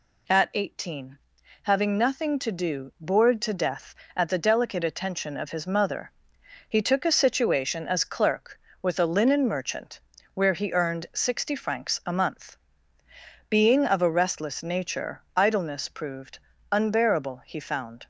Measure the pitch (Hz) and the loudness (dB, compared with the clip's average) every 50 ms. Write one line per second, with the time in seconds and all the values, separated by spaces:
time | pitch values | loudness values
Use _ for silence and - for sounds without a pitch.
0 | _ _ _ _ _ - 185 190 185 - - 208 202 - _ - - 180 156 139 | _ _ _ _ _ 2 4 4 4 2 0 -4 -4 -4 _ -10 -8 -8 -8 -8
1 | 131 131 143 _ _ _ _ _ _ - - _ _ - 202 190 208 208 202 202 | -10 -14 -18 _ _ _ _ _ _ -20 -20 _ _ 0 2 2 2 0 2 2
2 | 226 262 269 - 320 302 294 269 - 240 190 165 180 170 147 135 131 139 _ _ | 2 2 0 -2 -2 -2 -2 -2 -2 -4 -4 -2 -2 -2 -2 -4 -6 -10 _ _
3 | 160 156 190 208 226 240 247 220 - 220 208 - 160 143 139 - - - - - | -4 2 4 6 6 6 4 2 -2 -4 -2 0 0 -2 -2 -4 -12 -20 -20 -20
4 | - - - - 175 156 185 175 - 214 220 233 247 226 - 180 165 165 - - | -20 -8 -2 -2 0 0 0 0 4 4 4 4 2 0 -2 -2 -2 -2 -4 -4
5 | 190 190 180 - - 156 143 135 147 156 - 160 151 185 190 208 208 170 139 113 | -6 -6 -6 -6 -6 -6 -6 -6 -6 -6 -6 -8 -4 -2 2 2 2 2 0 -6
6 | 101 - _ _ _ _ _ _ _ - - - - _ - 220 214 - 262 269 | -8 -12 _ _ _ _ _ _ _ -20 -20 -20 -10 _ -2 0 2 2 0 2
7 | - 339 302 - - 254 - 262 247 196 160 135 131 - - 165 165 - 180 165 | 2 0 2 4 2 2 2 2 0 2 2 0 0 -4 -6 -6 -4 -2 -2 -2
8 | - _ - - 214 165 135 - _ - - _ _ _ - _ - 185 - - | -2 _ 0 2 2 2 2 -2 _ -20 -20 _ _ _ -16 _ -2 -2 2 2
9 | 175 165 170 202 220 262 285 285 277 226 156 139 131 - - - - _ - - | 0 2 4 4 4 4 4 4 2 0 0 -2 -4 -6 -8 -8 -10 _ -20 -20
10 | _ _ _ - _ _ _ 190 196 196 175 165 208 202 - 180 175 170 170 170 | _ _ _ -20 _ _ _ 0 2 2 2 0 -4 -2 0 0 0 0 -2 -4
11 | 165 - _ - - 247 240 - - - 294 254 - 160 139 123 - - - - | -8 -6 _ -4 -2 -2 -2 -4 -4 -6 -6 -6 -4 -6 -6 -6 -4 -6 -6 -6
12 | _ 180 175 185 190 151 - _ - - - _ _ _ _ _ _ _ _ _ | _ -4 0 0 0 0 -2 _ -20 -20 -20 _ _ _ _ _ _ _ _ _
13 | _ _ - - - - - _ _ _ 220 214 214 220 247 285 285 - 196 175 | _ _ -20 -20 -20 -20 -20 _ _ _ 2 4 6 6 6 4 4 2 2 2
14 | 180 170 160 175 180 185 - - 156 147 - - - 170 175 185 180 - - - | 2 2 4 2 2 2 -2 -6 -8 -8 -8 -8 -6 -4 -4 -4 -4 -4 -6 -6
15 | - - - - _ _ _ 180 196 214 214 202 170 156 143 139 - - _ - | -6 -6 -8 -12 _ _ _ 2 4 4 2 0 -2 -4 -6 -8 -8 -10 _ -8
16 | 156 143 135 131 135 - - - _ _ _ _ _ _ 202 208 220 220 208 220 | -8 -8 -8 -10 -12 -14 -18 -20 _ _ _ _ _ _ 0 0 0 2 2 2
17 | 233 226 190 156 135 139 127 131 - - - 151 - - 151 135 123 113 117 120 | 2 4 2 0 -2 -4 -8 -10 -16 -12 -12 -12 -6 -4 -6 -6 -4 -8 -12 -16
18 | - | -16